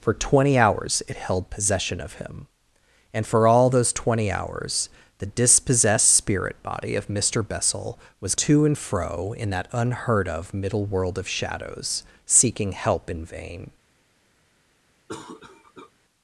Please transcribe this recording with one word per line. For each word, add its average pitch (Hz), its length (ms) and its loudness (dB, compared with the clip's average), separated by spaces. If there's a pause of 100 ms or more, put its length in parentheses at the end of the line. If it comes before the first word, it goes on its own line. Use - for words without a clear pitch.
For 110 140 2
twenty 135 420 4
hours - 500 2
it - 80 -8
held - 360 -4
possession 98 500 -2
of - 140 -12
him, - 320 -14 (640)
and 110 140 -4
for 113 200 6
all 123 220 6
those 123 240 2
twenty 113 380 -2
hours - 580 -6 (300)
the - 80 -6
dispossessed 113 880 4
spirit - 480 -2
body - 320 -6
of 104 120 -4
Mister 104 360 -2
Bessel 101 560 -4 (200)
was 95 180 -4
to 151 280 4
and 147 140 2
fro 87 580 -4
in 110 120 -4
that 92 240 -4
unheard 117 560 0
of 82 240 -8
middle 98 320 -2
world 92 340 -2
of 90 80 -8
shadows - 760 -6 (200)
seeking - 460 2
help 95 400 -2
in 82 140 -8
vain. 85 460 -14 (2500)